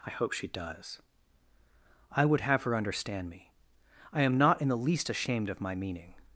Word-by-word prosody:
"I - - -8
hope - - -3
she - - -4
does. - - -10 1.1
I 145 - +4
would 150 -1 +4
have 135 -1 +3
her 120 -2 0
understand 100 -3 -4
me. 90 +1 -20 0.6
I 145 - +2
am 130 -1 +4
not 145 +2 +7
in 145 - 0
the 125 -2 +2
least 150 +6 0
ashamed 115 -5 -1
of 95 - -8
my 95 -1 -4
meaning." 90 -2 -8
115 Hz, 190 wpm, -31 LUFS, 95-140 Hz, 1.1 s, not